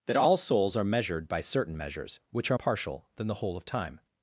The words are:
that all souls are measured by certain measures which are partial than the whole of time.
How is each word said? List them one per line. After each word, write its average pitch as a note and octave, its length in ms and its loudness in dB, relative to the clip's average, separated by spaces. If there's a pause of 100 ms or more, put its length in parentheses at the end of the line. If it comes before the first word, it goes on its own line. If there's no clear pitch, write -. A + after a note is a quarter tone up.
that A#2+ 100 2
all D#3 200 6
souls G2+ 380 2
are A2 80 2
measured F#2+ 440 0
by E2+ 120 0
certain E2 380 -2
measures D2 460 -8 (100)
which A#2 200 -4
are B2+ 80 4
partial G#2+ 540 -2 (100)
than A2 100 -4
the G#2+ 80 -2
whole F#2 220 -4
of - 80 -10
time. E2+ 360 -6 (220)